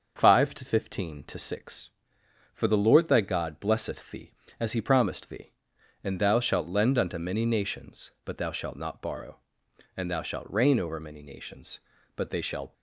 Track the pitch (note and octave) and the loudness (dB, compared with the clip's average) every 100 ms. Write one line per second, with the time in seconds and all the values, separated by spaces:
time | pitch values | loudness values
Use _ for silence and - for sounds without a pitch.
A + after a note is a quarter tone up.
0 | _ - G#2+ G#2 C#3 - - A2+ - - | _ 4 6 6 4 -4 0 0 0 -6
1 | E2+ D2 - - - - - - - _ | -6 -8 -10 -4 -2 -4 -6 -8 -8 _
2 | _ _ _ _ _ - A2 G#2 G#2 D3 | _ _ _ _ _ -2 2 4 8 6
3 | E3 B2+ G2 F#2 D#2+ D#2 G2+ A2 - D#2 | 6 2 2 -2 -2 -4 0 0 0 -8
4 | - - - _ - _ A2+ A#2 - C3 | -10 -14 -14 _ -20 _ -2 -2 4 4
5 | G#2+ - - A1+ - _ _ _ _ _ | 4 -2 -10 -14 -14 _ _ _ _ _
6 | G2+ F#2 G2+ A2+ - F#2+ D#2+ G2 A2+ C3 | -6 0 2 4 2 0 0 2 2 2
7 | F#2 F2 F2 G#2 A#2 A2+ G2+ - C#2 - | 0 -2 -2 0 0 0 -2 -8 -12 -12
8 | - _ - F#2 E2+ - D#2 C#2+ D#2+ - | -14 _ -10 -6 -4 -4 -8 -6 -8 -6
9 | E2+ C#2+ A#1 - _ _ _ _ _ - | -6 -6 -10 -16 _ _ _ _ _ -8
10 | F2+ E2+ - D#2 - G2+ C#3 B2 E2+ D#2+ | -4 -4 -4 -8 -4 2 4 2 0 -6
11 | D#2 D2+ D2 C#2 - - - - _ _ | -8 -12 -14 -14 -14 -12 -10 -12 _ _
12 | _ - F#2+ F2 D#2+ D2 C#2 _ | _ -6 -4 -2 -4 -6 -8 _